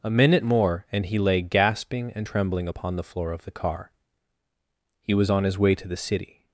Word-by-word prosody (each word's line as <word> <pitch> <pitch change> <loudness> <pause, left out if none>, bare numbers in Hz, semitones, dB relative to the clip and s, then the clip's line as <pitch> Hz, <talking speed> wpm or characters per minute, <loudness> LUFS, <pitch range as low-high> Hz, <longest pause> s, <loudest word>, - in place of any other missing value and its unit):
A 110 - -4
minute 140 +10 +6
more 100 -6 +1
and 100 -2 -1
he 110 +2 -2
lay 95 -2 +3
gasping 105 +6 +1
and 105 0 -6
trembling 95 -4 -2
upon 90 +1 -6
the 85 - -4
floor 85 -2 -6
of 85 0 -9
the - - -13
car. - - -6 1.1
He 100 - -1
was 100 0 +3
on 100 0 +2
his 95 -1 0
way 100 -1 +5
to - - -14
the 90 -1 -6
city. - - -5
100 Hz, 210 wpm, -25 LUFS, 90-110 Hz, 1.1 s, minute